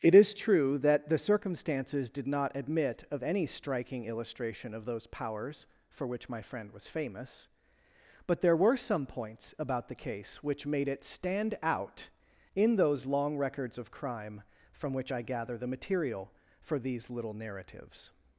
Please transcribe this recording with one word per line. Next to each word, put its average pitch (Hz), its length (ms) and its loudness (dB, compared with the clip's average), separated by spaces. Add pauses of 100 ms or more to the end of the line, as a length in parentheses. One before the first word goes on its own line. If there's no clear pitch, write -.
It 165 140 8
is 208 180 10
true 147 460 2
that 147 300 2
the 156 100 2
circumstances 147 880 -2
did 139 160 -8
not 139 320 -2
admit 139 540 -2
of 139 100 -4
any 165 240 0
striking 127 600 -6
illustration 113 680 -6
of 110 120 -10
those 117 200 -6
powers 117 640 -8 (240)
for - 160 -6
which 123 220 -6
my 113 120 -6
friend 107 300 -12
was 98 160 -16
famous, 127 600 -8 (800)
but 175 160 2
there 170 160 6
were 214 200 6
some 160 280 -2
points 113 540 -10
about 127 300 -2
the 127 60 -8
case 104 460 -10
which 147 240 -2
made 143 220 0
it 135 160 -4
stand 202 580 -2
out 104 480 -2 (460)
in 220 220 6
those 147 280 6
long 143 320 2
records 135 400 -2
of 120 140 -8
crime 107 500 -6 (320)
from 139 180 -4
which 131 220 -2
I 123 100 -2
gather 120 360 -4
the 123 100 -4
material 127 640 -2 (300)
for 143 180 -2
these 123 300 -4
little 113 240 -4
narratives. - 760 -12 (280)